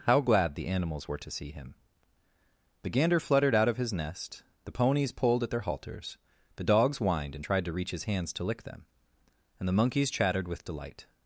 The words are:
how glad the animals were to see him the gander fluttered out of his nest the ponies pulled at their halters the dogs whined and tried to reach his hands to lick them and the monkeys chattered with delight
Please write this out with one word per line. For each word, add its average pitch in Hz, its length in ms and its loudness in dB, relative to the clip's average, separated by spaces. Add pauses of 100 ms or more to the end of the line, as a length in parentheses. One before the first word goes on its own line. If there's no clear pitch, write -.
how 127 120 6
glad 95 360 2
the 76 100 -6
animals 82 460 -2
were 73 80 -4
to - 140 -12
see 73 200 -10
him 69 240 -12 (1080)
the 95 60 -4
gander 160 300 2
fluttered 139 360 4
out 110 120 4
of 117 100 0
his 120 160 -2
nest 80 500 -6 (200)
the - 80 -12
ponies 135 400 0
pulled 120 320 2
at 117 80 -4
their 117 160 -2
halters - 500 -8 (380)
the 92 80 -8
dogs 113 360 4
whined 78 360 0
and 73 100 -8
tried 95 220 0
to 85 80 -4
reach 90 200 -4
his 85 120 -8
hands 95 300 -2
to 87 100 -4
lick 110 200 -4
them - 200 -12 (760)
and 92 80 -2
the 92 120 4
monkeys 127 320 2
chattered 95 380 0
with 87 160 -6
delight 71 420 -10 (180)